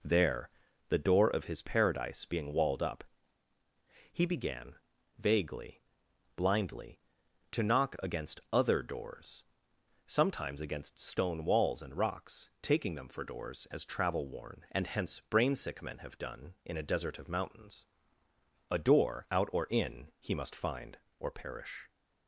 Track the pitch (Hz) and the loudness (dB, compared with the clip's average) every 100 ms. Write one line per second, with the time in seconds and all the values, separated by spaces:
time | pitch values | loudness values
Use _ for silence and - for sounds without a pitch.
0 | 78 85 80 60 - _ _ _ _ 85 | 4 6 6 2 -8 _ _ _ _ 0
1 | 95 95 107 80 - 82 - 113 104 71 | 6 6 6 4 -2 -6 0 2 4 2
2 | 62 - - 85 73 76 76 67 82 57 | -4 -6 -4 -4 0 2 2 2 -2 -4
3 | - _ _ _ _ _ _ _ _ - | -16 _ _ _ _ _ _ _ _ -20
4 | - - 175 165 80 62 60 - _ _ | -14 -2 0 0 -2 -4 -12 -16 _ _
5 | _ - 101 110 80 58 58 - _ _ | _ -2 4 4 2 -6 -8 -14 _ _
6 | _ _ _ - 92 107 95 62 57 - | _ _ _ 0 2 4 0 -4 -12 -16
7 | _ _ _ _ _ - 107 123 135 - | _ _ _ _ _ -2 2 2 2 -2
8 | 95 82 76 - _ 117 120 82 64 65 | -2 -2 -4 -10 _ 4 4 2 0 -6
9 | 53 - - - _ _ _ _ _ _ | -8 -12 -14 -14 _ _ _ _ _ _
10 | - - 180 - 71 71 76 76 - - | -2 2 4 2 -6 -4 -4 -4 -6 -8
11 | - - 92 80 80 110 87 67 71 80 | -4 0 0 0 2 4 4 0 -6 0
12 | 110 - - - - _ - 156 101 76 | 0 -2 -8 -8 -8 _ 0 2 2 -4
13 | 64 - 69 60 57 67 - 80 - - | -8 -8 -6 -6 -8 -8 -8 -8 -6 0
14 | 90 85 69 62 57 - - 98 90 113 | 0 0 -4 -8 -12 -16 -6 -4 -2 -2
15 | 90 - _ 107 127 139 - - 67 - | -2 -6 _ 2 4 2 -2 -4 -10 -10
16 | 69 - 65 57 78 - - 80 76 87 | -12 -8 -10 -8 -14 -14 -6 -6 0 0
17 | 80 73 73 90 92 - 104 - - _ | 0 -6 -4 -2 -2 -8 -16 -16 -18 _
18 | _ _ _ _ _ _ _ 90 80 143 | _ _ _ _ _ _ _ 0 6 6
19 | 64 58 - 90 104 87 80 117 73 58 | 6 -2 0 0 2 0 2 0 0 -6
20 | 65 _ - 82 67 - 82 64 57 50 | -16 _ -4 -2 -2 -4 -4 -4 -10 -18
21 | _ _ 73 - 67 60 - - - _ | _ _ -6 -6 -8 -8 -10 -14 -16 _
22 | _ _ | _ _